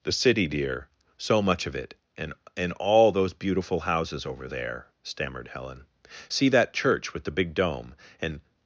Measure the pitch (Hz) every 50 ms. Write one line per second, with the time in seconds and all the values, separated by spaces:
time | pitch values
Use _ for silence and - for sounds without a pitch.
0 | _ - - - - 131 113 113 92 76 73 73 69 67 65 62 - _ _ _
1 | _ _ _ _ - - 117 107 101 95 87 85 - 82 69 67 60 - - _
2 | _ _ _ - 76 78 - _ _ - _ - 90 87 82 - - 98 107 110
3 | 113 107 90 98 95 92 - _ - 98 92 92 87 - 90 82 80 87 85 82
4 | 82 80 78 69 65 67 65 64 65 65 67 64 60 60 60 62 - _ _ _
5 | _ - - - 76 67 65 62 60 - - 64 64 65 65 65 71 _ _ _
6 | _ - - - - - - - 139 135 127 123 113 - - - - 139 101 -
7 | - - - - - - 76 85 92 82 78 92 92 87 73 60 58 60 - _
8 | - - - _ 82 82 76 69 _ _ _ _ _